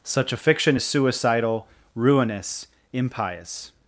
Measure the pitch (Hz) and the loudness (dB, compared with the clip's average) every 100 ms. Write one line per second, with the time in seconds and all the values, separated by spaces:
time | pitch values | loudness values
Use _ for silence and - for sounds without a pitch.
0 | - - 131 120 - 156 156 131 - 147 | -2 -2 -2 0 2 4 2 2 0 0
1 | 131 123 120 117 113 113 - _ _ 117 | 0 2 0 2 0 -2 -6 _ _ 0
2 | 123 139 113 104 - - - _ _ 127 | 4 4 2 -4 -10 -12 -16 _ _ -4
3 | 127 - 98 87 82 - - _ | -4 -4 -6 -6 -14 -16 -16 _